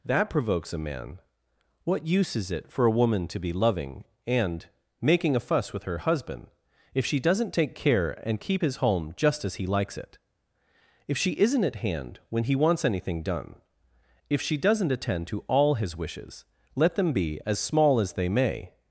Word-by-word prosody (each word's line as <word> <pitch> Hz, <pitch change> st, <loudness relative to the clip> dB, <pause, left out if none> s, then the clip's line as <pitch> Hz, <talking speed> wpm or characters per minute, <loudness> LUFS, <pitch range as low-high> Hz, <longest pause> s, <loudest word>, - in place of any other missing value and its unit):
That 210 Hz, +1 st, +1 dB
provokes 110 Hz, -, -1 dB
a 85 Hz, -, -4 dB
man: 70 Hz, -5 st, -8 dB, 0.6 s
what 175 Hz, -2 st, -1 dB
use 185 Hz, -1 st, +2 dB
is 100 Hz, -5 st, -3 dB
it 85 Hz, -4 st, -6 dB
for 125 Hz, -, +2 dB
a 115 Hz, 0 st, +4 dB
woman 110 Hz, -7 st, +3 dB
to -, -, -6 dB
be 85 Hz, -1 st, -4 dB
loving, 90 Hz, -, 0 dB, 0.2 s
and 110 Hz, -9 st, -1 dB, 0.3 s
making 160 Hz, +2 st, +3 dB
a -, -, +3 dB
fuss 150 Hz, -2 st, -1 dB
with 100 Hz, -1 st, -6 dB
her 85 Hz, -2 st, -4 dB
husband, 160 Hz, -, -2 dB, 0.5 s
if 130 Hz, -3 st, +1 dB
she 145 Hz, -, +1 dB
doesn't 190 Hz, -, +1 dB
take 160 Hz, -6 st, +1 dB
care -, -, +2 dB, 0.2 s
and 110 Hz, -1 st, -1 dB
keep 190 Hz, -3 st, -1 dB
his 145 Hz, -6 st, 0 dB
home 85 Hz, -5 st, 0 dB
just 150 Hz, 0 st, +2 dB
as 100 Hz, -, -4 dB
he 95 Hz, -, -5 dB
likes 100 Hz, +1 st, -1 dB
it; -, -, -12 dB, 0.9 s
if 145 Hz, -, -1 dB
she 185 Hz, -, +1 dB
isn't 230 Hz, 0 st, +4 dB
at 130 Hz, -9 st, -1 dB
hand 80 Hz, -11 st, -5 dB
when 115 Hz, 0 st, -1 dB
he 140 Hz, -, +1 dB
wants 160 Hz, +3 st, +3 dB
anything 90 Hz, -7 st, -1 dB
done; -, -, -5 dB, 0.7 s
if 145 Hz, -2 st, +1 dB
she 155 Hz, -2 st, -1 dB
doesn't 195 Hz, -4 st, +3 dB
attend 85 Hz, -8 st, -2 dB
to 105 Hz, -, -6 dB
all 145 Hz, +2 st, +4 dB
his 95 Hz, -7 st, -4 dB
wishes, 85 Hz, -3 st, -9 dB, 0.3 s
let 160 Hz, +6 st, +3 dB
them 175 Hz, -8 st, +1 dB
be 80 Hz, -6 st, -1 dB
as 105 Hz, -1 st, 0 dB
small 150 Hz, -5 st, +4 dB
as 95 Hz, -4 st, 0 dB
they 90 Hz, -1 st, -1 dB
may? 125 Hz, +5 st, 0 dB
120 Hz, 195 wpm, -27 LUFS, 90-155 Hz, 0.9 s, a